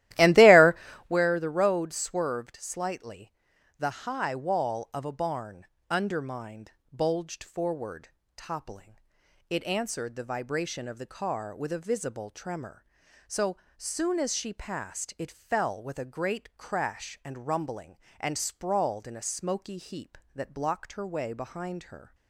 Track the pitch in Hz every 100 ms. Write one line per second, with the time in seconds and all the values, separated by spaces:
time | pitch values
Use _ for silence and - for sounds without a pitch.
0 | _ - 170 170 226 175 165 - - -
1 | - 175 170 170 160 156 202 180 165 -
2 | - 180 156 120 117 - - - 185 180
3 | 117 92 110 _ _ _ _ _ 143 -
4 | - 262 170 131 151 190 127 113 113 139
5 | 143 143 170 139 107 92 - _ _ 175
6 | 196 170 135 123 110 110 107 _ _ 131
7 | 160 165 165 - - - 170 160 110 82
8 | - _ _ - - 156 - 98 107 107
9 | _ _ _ _ _ 170 175 196 233 -
10 | 120 120 120 123 123 151 170 - 123 117
11 | 131 - 196 120 107 98 147 170 175 233
12 | 139 113 104 - 180 170 110 - _ _
13 | _ - _ - 202 180 _ _ - -
14 | 339 359 262 - 226 202 - 175 98 -
15 | - - 160 - _ 226 151 98 123 139
16 | 127 156 185 208 - _ - 190 131 -
17 | - - - 127 127 160 147 110 85 90
18 | - - 147 147 - - 180 202 151 107
19 | 120 113 - - 180 190 - 190 - 175
20 | - - _ 139 - 139 147 175 - -
21 | 196 165 120 117 127 175 180 180 - 76
22 | - _